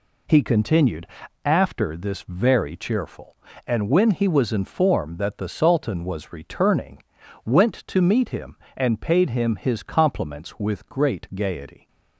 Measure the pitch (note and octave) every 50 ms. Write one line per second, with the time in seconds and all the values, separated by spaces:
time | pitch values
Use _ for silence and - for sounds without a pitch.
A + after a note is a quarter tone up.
0 | _ _ _ _ _ - D#3 D3+ A#2 - B2 G#2+ G#2+ - D#3 E3 D#3 A#2 D#2+ E2
1 | E2+ _ - - - - _ _ _ C#3+ D#3 F3 F#3+ - - - G#2+ D#2+ D#2+ E2+
2 | F#2 G2+ G2 - - - F2+ F2+ G#2+ B2+ C3 A2+ D#2 D2 F#2+ - - - A#2 G#2
3 | E2 - - - - - _ _ _ - - - _ - B2 A2+ G#2 G2+ C3 F3+
4 | A3+ A#3 F#3 - G3+ G3 D#3+ D3 B2 G2+ A2+ G2+ F#2+ - - - F3+ G3 E3+ G2+
5 | D2 D#2 E2+ E2+ G2+ G#2 - - G2 E2+ - - D3+ E3 F3 D#3 - - G2 E2+
6 | E2+ F#2 F2 D#2 - - - D#2 D#2 _ - - F3+ G#3 G3 C3+ - - - -
7 | _ _ _ _ - - - - _ - A#2+ E3 A3 C#4 - - - - - F#3
8 | F3+ F3 G#3 B3+ B3 - - F#2+ C#2+ C2+ - _ - - _ - C3 B2 A2+ -
9 | - - E3 F3+ F#3 C#3+ A2+ A#2+ A#2 A2+ A2 - - C3 A#2+ G#2+ - - - D#3+
10 | D#3+ D#3 - - F2+ D2+ D2 D2 E2+ - - - G2+ G#2+ G#2 - - _ - B2+
11 | D3 C#3 G2+ F2 - - G2+ F#2+ G#2 G2 F2+ C#2+ C#2 C2 - - _ _ _ _
12 | _ _ _